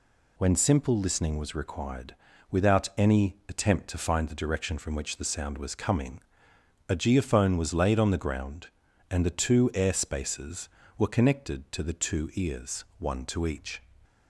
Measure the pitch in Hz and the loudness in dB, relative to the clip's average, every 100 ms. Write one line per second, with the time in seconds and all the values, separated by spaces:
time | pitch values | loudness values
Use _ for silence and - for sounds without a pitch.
0 | _ _ _ _ 92 90 - 143 139 113 | _ _ _ _ 4 4 6 4 4 0
1 | 90 - 80 76 76 76 69 - 71 64 | 0 -2 -2 -2 -6 -6 -8 -8 -10 -10
2 | 64 _ _ _ _ 95 101 98 - - | -14 _ _ _ _ 2 4 4 2 2
3 | 104 107 98 - - - 107 92 - - | 4 6 4 -2 -12 -4 2 2 0 -8
4 | - 82 78 76 76 78 - 78 - 76 | -2 0 -2 -4 -4 -4 -4 -6 -4 -6
5 | 73 - 71 - 71 71 69 - - 90 | -6 -8 -6 -6 -6 -6 -10 -8 -2 -2
6 | 67 71 _ _ _ _ _ _ - 90 | -2 -12 _ _ _ _ _ _ -4 -2
7 | 117 123 - 110 98 90 80 85 95 110 | 4 2 4 4 4 2 0 2 4 4
8 | 107 87 73 65 67 80 - _ _ _ | 2 2 -2 -6 -8 -12 -18 _ _ _
9 | _ 90 85 - - 123 123 95 95 - | _ 0 0 -2 2 4 4 2 0 0
10 | - 71 67 - 71 87 - _ - - | -4 -6 -6 -8 -10 -12 -16 _ -20 -2
11 | 107 - 123 139 - 69 - - 78 80 | 0 4 2 2 -6 -10 -8 -8 -6 -6
12 | - 80 78 - 87 64 64 - - _ | -4 -4 -4 -4 -6 -6 -10 -14 -14 _
13 | 78 65 65 87 82 71 - - _ _ | -6 -6 -6 -4 -4 -6 -12 -16 _ _
14 | _ _ | _ _